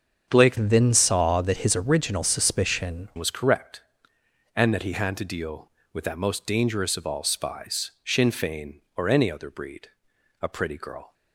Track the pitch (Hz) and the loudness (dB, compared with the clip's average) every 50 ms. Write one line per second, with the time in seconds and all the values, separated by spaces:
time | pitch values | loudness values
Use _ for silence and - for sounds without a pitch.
0 | _ _ _ _ _ _ - 123 127 127 - 113 107 101 113 113 123 123 117 - | _ _ _ _ _ _ 6 8 8 6 6 2 2 4 6 6 6 6 4 4
1 | - - 107 90 85 82 87 90 92 95 92 - - 107 - 92 92 123 156 165 | 4 4 2 2 4 4 2 2 2 0 -2 0 0 -2 -2 0 0 0 0 0
2 | - - 98 87 82 - - - - - - - 120 - - - 95 90 82 85 | 0 -2 -4 -2 -2 -2 -2 0 0 0 0 0 0 0 -2 -4 -4 -6 -6 -8
3 | 92 - _ 85 82 - - - 123 131 117 - - _ - - _ _ _ _ | -12 -12 _ -6 -6 -6 -4 0 2 2 2 2 0 _ -20 -20 _ _ _ _
4 | _ _ _ _ _ _ _ _ _ _ _ 110 113 117 107 92 95 101 85 - | _ _ _ _ _ _ _ _ _ _ _ 2 2 4 2 0 -2 -4 -2 -2
5 | 107 95 98 98 107 87 95 85 80 78 78 76 - _ _ _ _ _ _ 82 | -2 -2 -4 -6 -8 -6 -6 -6 -6 -8 -8 -12 -16 _ _ _ _ _ _ -6
6 | - 87 82 85 95 101 92 - _ - 104 113 120 117 110 104 95 90 - 87 | -6 -4 -4 -2 -2 -2 -2 -4 _ -2 0 2 2 0 0 -2 -2 -2 -4 -4
7 | 80 76 73 71 - - - - - 67 65 69 - - - - - - _ _ | -4 -6 -6 -4 -4 -4 -4 -4 -6 -8 -8 -10 -10 -8 -6 -6 -6 -8 _ _
8 | _ - - - 123 120 113 - - 82 78 76 73 71 73 - _ _ _ - | _ -2 2 2 2 2 2 -2 -6 -6 -6 -8 -10 -12 -16 -18 _ _ _ -4
9 | 90 92 131 147 127 95 78 73 - 71 _ - 71 67 71 - - - _ _ | 0 2 4 4 2 0 -2 -8 -14 -14 _ -12 -12 -12 -14 -18 -20 -20 _ _
10 | _ _ _ _ _ _ _ _ - 82 - - 95 80 73 76 - 65 65 65 | _ _ _ _ _ _ _ _ -10 -10 -6 -6 -6 -6 -6 -12 -12 -14 -14 -14
11 | - - _ _ _ _ | -16 -20 _ _ _ _